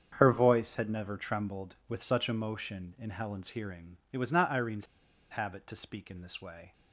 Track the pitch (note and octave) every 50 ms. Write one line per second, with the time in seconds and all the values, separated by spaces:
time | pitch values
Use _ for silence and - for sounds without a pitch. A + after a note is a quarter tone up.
0 | _ _ - - C#3 C3 A#2 A#2 B2 B2 A#2+ A#2 A2 - - - A2+ G#2+ G#2+ A2
1 | G#2 F#2+ G#2 F#2+ - - A2 G#2+ G#2 G2 G2 F#2+ F#2+ F#2 - _ _ - A#2 A2
2 | - - B2+ A#2+ - - A2+ A2 A2 A2 A2 G#2+ - - G#2 F#2+ F#2 F2 F2+ -
3 | A#2 A2 F#2+ G#2 A#2 G#2 G2+ G2 F#2 - - A#2 G#2+ G2+ F2+ E2+ E2+ E2+ F2 -
4 | _ _ - C3 B2+ A#2 D3+ F3 F3+ D3 C#3+ B2+ A#2+ A#2 A2 G#2 G2+ - _ _
5 | _ _ _ _ _ _ - - G#2+ G2+ F2+ G2 _ - A2 - - - - G#2
6 | F#2 - G2 F2+ F2 F2 - - G2 F2+ E2+ E2+ F2 F#2 _ _ _ _